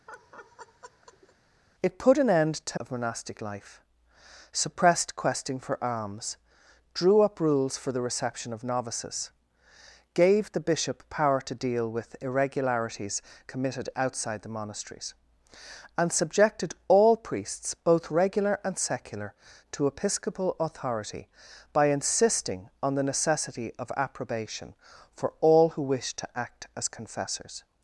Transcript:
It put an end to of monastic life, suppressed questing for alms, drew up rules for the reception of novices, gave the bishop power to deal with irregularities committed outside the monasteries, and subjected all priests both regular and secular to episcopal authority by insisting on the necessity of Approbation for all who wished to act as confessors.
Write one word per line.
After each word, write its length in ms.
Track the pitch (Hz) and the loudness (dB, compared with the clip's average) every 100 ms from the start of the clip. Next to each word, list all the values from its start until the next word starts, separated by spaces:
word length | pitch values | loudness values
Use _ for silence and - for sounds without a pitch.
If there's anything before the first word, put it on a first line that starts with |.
| - 480 _ - 453 - 440 _ - _ - _ _ _ _ _ _ _ | -20 -20 _ -20 -20 -20 -20 _ -20 _ -20 _ _ _ _ _ _ _
It 160 | 185 - | -4 2
put 180 | 247 269 | 4 6
an 100 | 202 | 6
end 280 | 170 156 156 - | 6 4 0 -8
to 140 | |
of 160 | - - | -8 -6
monastic 520 | 123 117 110 - - | -4 -4 -6 -12 -10
life, 400 | 107 101 - - _ _ _ _ - - - | -10 -10 -14 -20 _ _ _ _ -20 -20 -10
suppressed 640 | - - - 180 165 - - | -6 -6 4 4 6 -2 -2
questing 440 | 139 135 - 131 | -2 -2 -6 -8
for 220 | - 131 | -6 -4
alms, 540 | 123 117 104 101 - - _ _ _ _ _ | -2 -4 -6 -8 -12 -12 _ _ _ _ _
drew 260 | - 175 214 | 0 4 6
up 200 | 208 - | 4 2
rules 360 | 160 143 135 - | 2 2 0 -2
for 160 | - | -4
the 80 | 127 | -2
reception 540 | 123 - 123 - 123 | -2 -2 -4 -6 -10
of 100 | 110 | -8
novices, 680 | 123 123 117 - - - - _ _ _ _ - - - _ | -4 -4 -4 -8 -8 -10 -12 _ _ _ _ -20 -20 -20 _
gave 360 | - 180 208 208 | 4 6 6 2
the 120 | 175 | -4
bishop 400 | 156 156 - - - | 0 0 -2 -8 -10
power 320 | - 147 135 | 0 2 2
to 120 | - | -2
deal 360 | 120 131 120 113 | -6 -2 -2 -2
with 260 | 113 - - | -4 -8 -10
irregularities 1000 | 139 131 139 143 131 120 113 - 101 - - - - | -4 0 0 0 0 0 -2 -6 -8 -8 -10 -20 -12
committed 440 | 131 131 127 110 - | -6 -4 -4 -8 -4
outside 440 | 131 - 120 107 | -4 -4 -8 -8
the 80 | 107 | -8
monasteries, 640 | 110 107 101 - - - - _ _ _ - - - - - | -10 -8 -10 -14 -14 -16 -16 _ _ _ -20 -20 -20 -10 -2
and 120 | 170 | -2
subjected 640 | - 160 - 214 - 170 - - | 0 0 4 4 4 -8 -8 6
all 300 | 190 220 226 | 8 8 4
priests 560 | - 113 101 - - | 0 -6 -6 -10 -10
both 360 | - - 165 - | -2 2 2 2
regular 480 | 156 196 208 202 202 | 0 2 0 -2 -2
and 140 | 196 180 | -4 -4
secular 560 | - - - 104 104 _ - - _ | -4 -4 -8 -10 -10 _ -20 -20 _
to 140 | - 139 | 0 0
episcopal 680 | - 202 - 220 - 185 - | 0 -4 -2 -6 -4 -4 -2
authority 680 | 160 - 131 113 104 - - _ - - - | -6 -4 -4 -4 -6 -12 -14 _ -20 -20 -2
by 140 | 151 147 | 2 4
insisting 840 | 143 - - 226 - - 92 101 _ | 4 0 2 2 2 -4 -8 -12 _
on 120 | 139 | -2
the 80 | 139 | 0
necessity 720 | 139 131 - 156 - 127 113 - | 0 0 0 0 -2 -8 -10 -8
of 140 | 120 | -6
Approbation 800 | - 139 - 123 113 110 - - - - - - | -4 -4 -6 -6 -6 -6 -10 -14 -18 -20 -20 -20
for 200 | - 135 _ | -6 -6 _
all 280 | 160 160 165 | 6 8 6
who 140 | 160 | 2
wished 340 | 135 131 - - | -2 -2 -2 -10
to 100 | - 123 | -10 -8
act 320 | 117 _ - - | -10 _ -16 -8
as 120 | - | -8
confessors. 760 | - 110 - 95 - - - _ _ | -8 -12 -8 -8 -8 -12 -18 _ _